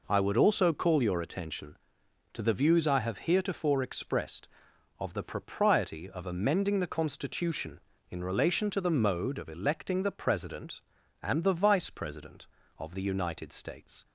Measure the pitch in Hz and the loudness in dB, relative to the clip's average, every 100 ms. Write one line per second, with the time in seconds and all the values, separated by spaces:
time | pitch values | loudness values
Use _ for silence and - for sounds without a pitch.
0 | - 101 98 101 180 - 175 156 175 156 | 2 2 4 4 4 4 2 2 2 4
1 | 113 90 85 - 80 - 73 76 _ _ | 4 2 -2 -6 -6 -8 -12 -16 _ _
2 | _ _ _ - 110 104 147 170 147 135 | _ _ _ -2 0 2 4 4 4 0
3 | 110 107 - 185 190 170 151 135 127 - | 0 -4 2 2 0 -2 0 0 0 -6
4 | - 127 76 - - - - _ _ _ | 0 -2 0 -8 -12 -20 -20 _ _ _
5 | 92 98 - 104 - - 208 151 90 80 | -6 -6 -4 -8 -8 2 4 4 2 -6
6 | 87 92 90 90 113 175 202 202 180 - | -8 -6 -4 -2 2 2 2 0 -2 -2
7 | 160 - 143 - 170 - - 65 _ _ | -2 -2 -6 -2 -2 -2 -6 -10 _ _
8 | _ 90 90 98 160 - 208 196 175 156 | _ -4 0 2 2 2 0 0 2 4
9 | 107 87 107 139 80 80 110 160 - 185 | 4 2 -2 -4 -8 -2 -2 -2 -2 -2
10 | 190 - - 98 87 78 165 - _ _ | -2 -2 0 0 -2 -8 -10 -14 _ _
11 | _ _ 92 135 180 170 208 196 - - | _ _ -2 2 2 4 4 4 0 -6
12 | 78 76 80 80 - _ _ - 80 92 | -6 -6 -12 -18 -20 _ _ -10 -8 -2
13 | 98 95 87 82 - - - 71 - - | 0 0 -2 -4 -8 -10 -10 -12 -16 -20
14 | _ | _